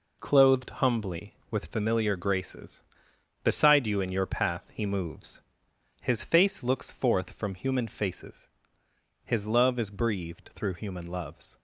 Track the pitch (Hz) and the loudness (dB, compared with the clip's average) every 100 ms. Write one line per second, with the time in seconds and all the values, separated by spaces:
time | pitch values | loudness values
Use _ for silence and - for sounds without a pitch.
0 | _ _ - 139 135 131 - - 127 117 | _ _ 2 6 8 6 0 0 0 2
1 | 101 85 104 _ _ 110 - 113 107 117 | -2 -6 -8 _ _ -4 -2 -2 0 2
2 | 107 95 98 95 90 - - - _ _ | 0 0 0 0 -2 -12 -14 -18 _ _
3 | _ _ _ _ - - 151 147 113 101 | _ _ _ _ 0 4 4 4 2 0
4 | 92 92 95 - 98 87 - - 104 98 | 0 0 -2 0 0 -2 -8 -6 -2 0
5 | 85 87 - - _ _ _ _ _ _ | -2 -6 -12 -14 _ _ _ _ _ _
6 | - 117 - 165 196 - 123 131 - - | -2 -2 4 4 4 0 -2 -2 -4 -2
7 | 127 98 - - 101 98 131 131 113 - | 2 2 0 -6 -6 -4 -2 -2 -4 -4
8 | 101 - - - - _ _ _ _ _ | -4 -4 -14 -16 -20 _ _ _ _ _
9 | _ _ - 113 104 117 127 123 101 98 | _ _ -2 -2 2 2 2 0 -4 -2
10 | 117 101 82 85 - - 104 90 104 90 | 0 0 -4 -8 -16 -4 -4 -2 -6 -6
11 | 85 90 73 - - - | -6 -6 -6 -8 -10 -8